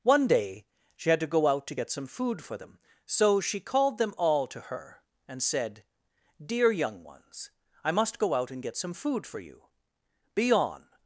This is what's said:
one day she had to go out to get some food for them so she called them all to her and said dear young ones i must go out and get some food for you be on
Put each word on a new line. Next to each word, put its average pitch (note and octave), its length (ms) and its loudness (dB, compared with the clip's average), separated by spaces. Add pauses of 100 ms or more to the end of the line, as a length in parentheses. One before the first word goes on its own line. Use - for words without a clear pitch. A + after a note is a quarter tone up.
one C#4 220 6
day G#2 400 2 (300)
she - 140 -2
had D#3+ 100 4
to D#3 80 -4
go D#3 200 4
out C#3 200 2
to C#3 80 -10
get B2 180 -4
some C#3 160 -6
food A#3 360 -4
for - 140 -8
them - 220 -16 (280)
so G3+ 340 4
she F#3+ 200 -4
called C4+ 380 0
them G#3+ 180 -2
all D3+ 300 2
to - 140 -14
her - 420 -12 (240)
and C3 160 -10
said A#2+ 400 -4 (640)
dear A#3 240 4
young A#2 320 -4
ones - 480 -20 (320)
i D3+ 80 0
must G#3+ 280 -2
go F3 160 2
out B2+ 160 -2
and C3 100 -10
get A#2+ 160 -8
some F3 160 -8
food A#3+ 320 -4
for - 140 -12
you D2 240 -16 (720)
be A#3+ 180 4
on G#2+ 360 0 (160)